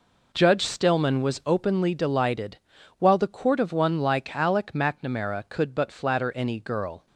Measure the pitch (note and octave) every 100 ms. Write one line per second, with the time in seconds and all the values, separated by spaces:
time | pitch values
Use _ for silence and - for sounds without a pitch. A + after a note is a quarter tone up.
0 | _ _ _ - F3 G3 - - F3+ E3
1 | C#3+ C3+ C3+ C3+ D3 F3+ G3+ F#3+ F3+ E3
2 | D3+ C3+ B2 A#2 G#2 - _ - - _
3 | F#3 G3 G3+ - B3+ C4+ G3 E3 D#3+ E3
4 | C#3 C3+ - C#3+ D#3+ G3+ G3+ D3 D3 -
5 | C3+ A#2+ G#2 G2+ - - D3 C3 C#3 -
6 | C3+ C3 B2+ B2+ B2 A2+ G#2+ A2+ F#2 E2
7 | _